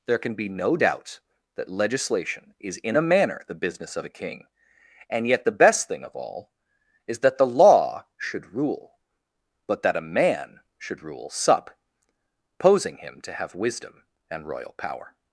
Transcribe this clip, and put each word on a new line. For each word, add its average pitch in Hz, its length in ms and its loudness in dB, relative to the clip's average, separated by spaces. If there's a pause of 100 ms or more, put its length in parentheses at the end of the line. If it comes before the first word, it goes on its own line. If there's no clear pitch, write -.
There 117 100 2
can 113 180 -4
be 104 140 -6
no 95 280 0
doubt - 460 0 (360)
that - 120 -8
legislation 104 880 -4
is 92 200 -10
in 110 180 -4
a 151 40 4
manner 165 460 2
the 87 80 -10
business 85 420 -6
of 80 80 -6
a - 40 -12
king, - 360 -12 (640)
and 117 180 -2
yet 123 180 2
the 117 60 2
best 170 380 6
thing - 160 -8
of - 100 -16
all - 360 -12 (560)
is 117 120 -6
that 131 200 2
the 135 80 6
law 120 580 6 (120)
should - 360 -10
rule, 123 460 -4 (680)
but - 160 -2
that 87 140 2
a 82 40 -2
man 80 600 -2 (160)
should - 260 -12
rule 71 260 -12
sup - 420 0 (880)
posing 175 400 4
him 69 240 -16
to 90 100 -14
have 85 220 -10
wisdom - 480 -6 (260)
and 80 180 -12
royal 64 300 -10
power. - 380 -12 (180)